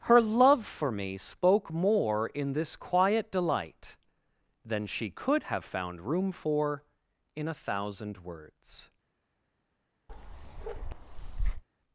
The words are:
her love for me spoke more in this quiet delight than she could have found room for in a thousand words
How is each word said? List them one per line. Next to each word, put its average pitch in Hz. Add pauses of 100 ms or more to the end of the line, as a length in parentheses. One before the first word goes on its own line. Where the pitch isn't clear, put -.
her 240
love 233
for -
me 98
spoke 196
more 160
in 139
this 156
quiet 202
delight 143 (680)
than 107
she 101
could -
have 98
found 90
room 185
for 147 (500)
in 156
a 160
thousand 104
words 82 (3000)